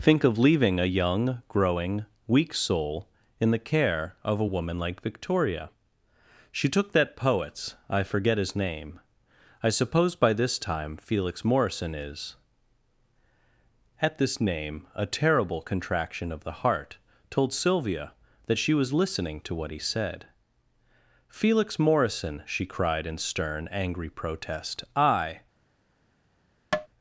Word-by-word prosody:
think 155 -1 +6
of 120 -5 +5
leaving 125 - +6
a 90 - +3
young, 95 +7 +1
growing, 95 +1 0 0.2
weak 150 +6 +3
soul 80 - 0 0.3
in 115 0 +4
the 115 - +2
care 90 - +1
of 105 -1 0
a 110 - +2
woman 85 -4 -2
like 85 +2 -4
Victoria! 110 - -2 0.8
She 145 - +1
took 200 +4 +1
that 150 -4 +4
poet's, 130 -1 -1
I 100 0 +2
forget 105 +3 +1
his 95 0 -1
name; 80 -7 -4 0.6
I - - +3
suppose 165 - +3
by 115 - +5
this 125 +3 +1
time 75 -5 -5
Felix 95 -1 -3
Morrison 110 -9 +1
is..." 70 0 -9 1.6
At 155 0 +1
this 135 0 +1
name, 75 -7 -3
a 105 - -1
terrible 150 - +2
contraction 85 -1 -3
of 80 - -11
the - - -9
heart - - 0 0.3
told 135 -1 +1
Sylvia 135 - 0 0.3
that 115 0 +1
she 110 +8 +3
was 135 -2 +1
listening 95 - 0
to 90 - -6
what 80 -2 -6
he 75 -1 -10
said. - - -3 1.0
"Felix 215 -1 +2
Morrison!" 125 - +2
she 95 - -2
cried 85 -4 -1
in 80 0 -6
stern, 75 +1 -3
angry 90 -4 -4
protest. - - -6
"I - - +3
100 Hz, 135 wpm, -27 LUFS, 85-135 Hz, 1.6 s, think